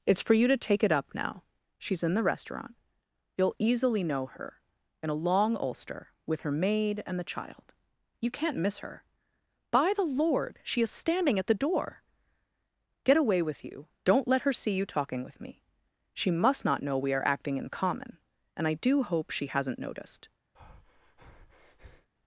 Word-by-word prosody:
It's 195 - +4
for 225 - +5
you 225 +2 +6
to 270 +1 +5
take 205 -4 +1
it - - +5
up - - +2
now. - - -5 0.3
She's 190 -5 -4
in 170 +2 +2
the 225 - +2
restaurant. - - -3 0.6
You'll 185 0 +2
easily 235 -2 +2
know 140 -5 -1
her, 130 - -13 0.4
in 155 - -3
a 150 - 0
long 190 +8 +2
ulster, - - -6 0.2
with 160 -1 -2
her 150 - -3
maid 210 +6 0
and 180 -1 -4
the - - -4
child. - - -9 0.5
You 235 +1 -1
can't 300 +2 -2
miss 200 +4 -1
her. - - -12 0.7
By 390 - +4
the 400 -2 +1
Lord, 300 0 0
she 240 - 0
is 230 -2 +1
standing 330 - +1
at 190 - -1
the 225 - +6
door! 280 - -2 1.0
Get 275 +3 +7
away 215 - +3
with 155 -3 -4
you, 145 - -13 0.2
don't 230 +8 +5
let 260 0 +4
her 280 -1 +2
see 220 - -2
you 195 0 0
talking 140 -7 -3
with - - -17
me. - - -14 0.5
She - - 0
must 185 +11 +2
not - - +1
know 140 -1 -1
we 135 +1 0
are 135 - 0
acting 140 0 0
in - - -7
common, - - -3 0.4
and 160 - 0
I 155 - +1
do 260 - +3
hope 170 -10 -2
she 140 - -2
hasn't 135 -2 -2
noticed. - - -10
200 Hz, 180 wpm, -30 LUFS, 155-250 Hz, 1.0 s, Get